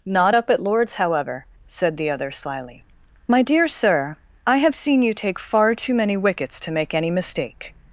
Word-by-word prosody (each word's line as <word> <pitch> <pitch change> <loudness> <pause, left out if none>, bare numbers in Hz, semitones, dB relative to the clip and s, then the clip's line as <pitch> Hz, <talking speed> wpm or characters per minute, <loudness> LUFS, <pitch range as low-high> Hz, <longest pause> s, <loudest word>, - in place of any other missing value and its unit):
"Not 190 +2 +2
up 235 0 +2
at - - +2
Lord's, 225 +4 0
however!" 145 -8 -3 0.2
said 170 -4 -2
the 155 -1 -3
other, 140 -1 -5
slyly. 135 -3 -9 0.4
"My 250 +1 +4
dear 315 +6 +3
sir, 160 - +1 0.3
I 255 +3 +4
have 315 +1 +3
seen 275 -2 +2
you 225 -2 +1
take 200 -3 -5
far 220 +1 +2
too 250 +2 -1
many 215 -4 +1
wickets 190 -9 -1
to 165 - -4
make 155 0 -3
any 165 +1 -1
mistake!" 180 -1 -3
195 Hz, 190 wpm, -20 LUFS, 155-235 Hz, 0.4 s, My